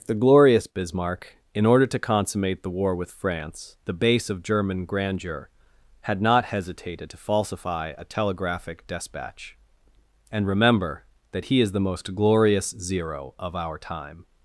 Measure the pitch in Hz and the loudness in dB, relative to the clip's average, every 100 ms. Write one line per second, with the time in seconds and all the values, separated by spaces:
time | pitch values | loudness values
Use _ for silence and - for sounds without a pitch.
0 | - 110 123 143 143 113 - 95 90 92 | -4 2 6 8 8 6 2 -8 -6 -4
1 | 87 90 - _ _ 104 110 123 131 135 | -4 -6 -12 _ _ 0 6 6 4 0
2 | - 107 104 101 95 92 95 90 98 90 | 0 0 0 -2 -2 -4 -6 -2 -2 -2
3 | 87 - 95 82 76 - - _ - 85 | -6 -6 -4 -4 -8 -14 -20 _ -10 0
4 | 117 120 - 95 - 107 98 92 87 98 | 2 2 -2 -8 -2 0 0 -4 -4 -4
5 | 98 95 90 73 - _ _ _ _ _ | -2 -4 -8 -12 -14 _ _ _ _ _
6 | - 98 110 123 117 104 90 87 - 85 | -6 0 4 2 2 -6 -6 -12 -12 -12
7 | 80 - - 107 101 92 90 82 80 - | -14 -14 -2 -2 -2 -6 -6 -6 -6 -10
8 | - - 104 90 92 87 - 80 - 85 | -8 -4 -4 -2 -4 -6 -10 -16 -10 -10
9 | - 73 62 - - _ _ _ _ _ | -10 -12 -12 -14 -20 _ _ _ _ _
10 | _ _ _ 107 98 98 117 113 85 71 | _ _ _ -4 0 4 4 4 0 -8
11 | _ _ _ 95 - 135 110 98 95 87 | _ _ _ -8 0 2 2 0 -2 -4
12 | - 92 107 110 107 98 - 113 90 95 | -8 0 4 6 4 4 -2 -8 -6 -4
13 | 82 71 67 - 92 90 82 78 - 82 | -4 -8 -12 -10 -8 -6 -8 -10 -10 -10
14 | 71 85 - _ | -10 -18 -20 _